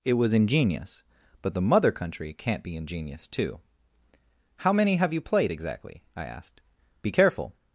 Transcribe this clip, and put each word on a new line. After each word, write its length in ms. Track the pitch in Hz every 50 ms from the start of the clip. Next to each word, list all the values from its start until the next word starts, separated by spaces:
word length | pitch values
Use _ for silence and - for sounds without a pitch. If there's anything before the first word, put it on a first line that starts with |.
| _
It 100 | 127 123
was 200 | 120 120 110 110
ingenious, 680 | 110 107 104 135 160 139 98 80 - - - - - _ _ _ _ _ _ _ _
but 120 | - 95 -
the 80 | 92
Mother 300 | 92 107 170 214 - 120
Country 420 | - - 92 82 - - 80 78
can't 320 | 76 - - 120 107 73 -
be 120 | 90 82
ingenious 520 | 80 80 78 87 85 78 73 69 - -
too. 320 | - - - 107 69 - - _ _ _ _ _ _ _ _ _ _ _ _ _ _ _ _ _ _ _
"How 160 | _ - 185 202
many 220 | 208 214 202 190
have 180 | 170 180 160 160
you 80 | 160
played 300 | - - - 208 139 -
exactly?" 540 | 85 78 80 80 60 - - - 50 - _ _ _
I 80 | 87 80
asked. 380 | 60 58 67 - - _ _ _ _ _ _ _ _ _ _
"Be 100 | - 107
careful." 460 | - - 196 185 - - 76 - - _ _ _